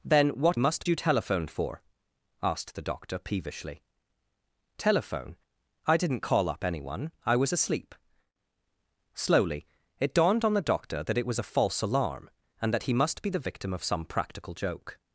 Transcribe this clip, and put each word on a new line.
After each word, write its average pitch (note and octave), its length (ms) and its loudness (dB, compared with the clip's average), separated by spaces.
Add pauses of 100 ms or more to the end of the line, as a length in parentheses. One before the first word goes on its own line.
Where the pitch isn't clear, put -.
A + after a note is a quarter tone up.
"Then D3 260 6
what D3+ 280 2
must C3+ 300 0
you E3+ 80 4
telephone G#2+ 500 2
for?" D2+ 360 -4 (600)
asked - 320 -4
the - 80 -8
doctor D#2+ 360 -6
peevishly, D#2 640 -6 (960)
"Telephone? F#2 580 0 (500)
I D#3+ 100 4
didn't D3+ 240 0
call G2+ 280 2
up D2 160 -4
anyone, E2+ 480 -4 (120)
I A#2+ 120 2
was C3+ 160 2
asleep." - 420 -4 (1200)
Slowly F#2 520 2 (320)
it C3+ 160 -2
dawned G3+ 300 4
on G#3+ 100 2
the G3+ 80 2
doctor D#2+ 400 -2
that A2 160 -2
it B2 80 -2
was A#2+ 120 -2
a A2+ 40 -2
false - 400 0
alarm G#2+ 480 -2 (300)
and A2 120 0
that A2+ 120 -2
he B2 100 0
must C3+ 280 0
be G#3 80 -2
the F3+ 80 -2
victim F#2+ 340 -4
of F2+ 120 -6
some E2 200 -2
practical - 500 -6
joke. - 440 -6 (160)